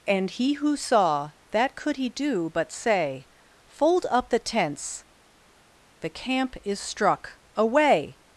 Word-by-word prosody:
And 190 -1 +2
he 250 +9 0
who 295 +1 0
saw, 155 - +2 0.2
that 245 +6 +1
could 300 -2 -3
he 260 -2 -2
do 245 - -2
but 165 -1 -3
say, 145 - -1 0.4
"Fold 340 +5 +2
up 245 +1 +1
the 235 - +2
tents; 215 -10 -3 1.0
the 165 - -5
camp 260 +8 -3
is 200 -1 -4
struck; - - -1 0.2
away! 245 +8 +4
235 Hz, 135 wpm, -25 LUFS, 185-270 Hz, 1.0 s, away